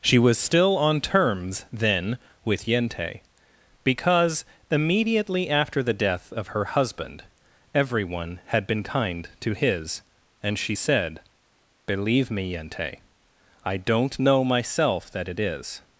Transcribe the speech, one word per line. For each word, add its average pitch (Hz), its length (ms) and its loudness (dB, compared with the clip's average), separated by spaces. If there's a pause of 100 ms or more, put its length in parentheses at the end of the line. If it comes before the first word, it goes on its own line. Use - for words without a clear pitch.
She - 160 4
was 120 200 6
still 185 400 2
on 151 220 2
terms, 98 720 0
then, 107 460 0 (260)
with 104 220 0
Yente, 113 560 -2 (640)
because 170 600 2 (280)
immediately 185 800 0
after 147 340 0
the 120 100 0
death 95 400 -2
of 98 160 -6
her 104 160 -2
husband 104 580 -2 (500)
everyone 90 760 -2
had 104 200 0
been 107 160 -2
kind 92 460 -2 (100)
to 110 140 -2
his, 95 480 -2 (420)
and 104 140 -2
she - 180 -4
said: 92 480 0 (640)
"Believe 110 440 0
me, 95 220 -4
Yente, 80 480 -8 (640)
I 98 140 -2
don't 117 420 0
know 135 240 6
myself 123 680 0
that 92 180 -6
it 90 120 -6
is. 85 420 -4 (180)